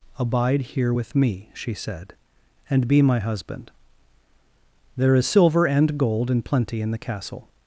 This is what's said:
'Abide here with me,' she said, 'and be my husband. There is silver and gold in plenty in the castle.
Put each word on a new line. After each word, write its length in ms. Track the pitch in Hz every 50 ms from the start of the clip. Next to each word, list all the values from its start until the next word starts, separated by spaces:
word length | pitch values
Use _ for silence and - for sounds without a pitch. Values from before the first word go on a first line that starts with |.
| _ - -
'Abide 440 | - 127 120 120 123 120 127 139 143
here 320 | 123 - - 135 123 120
with 240 | 120 120 117 - -
me,' 340 | 143 139 123 95 95 101 _ _
she 200 | - - 123 107
said, 400 | - - - 95 80 90 - - _ _ _ _ _ _ _ _ _ _ _
'and 180 | 143 131 123
be 140 | 117 143 147
my 180 | 139 135 127 120
husband. 520 | 95 113 110 101 - - 101 - 117 - _ _ _ _ _ _ _ _ _ _ _ _ _ _ _ _ _ _ _ _ _ _ _ _ _
There 200 | 123 131 131 131
is 120 | 127 127
silver 400 | - - 202 180 165 151 170 170
and 320 | 135 139 143 151 151 147
gold 320 | 143 139 113 110 110 120 123
in 120 | 127 120
plenty 400 | - - 147 127 117 - - 110
in 100 | 110 110
the 60 | 113
castle. 500 | 110 - - 110 98 - - - 101 - _ _ _ _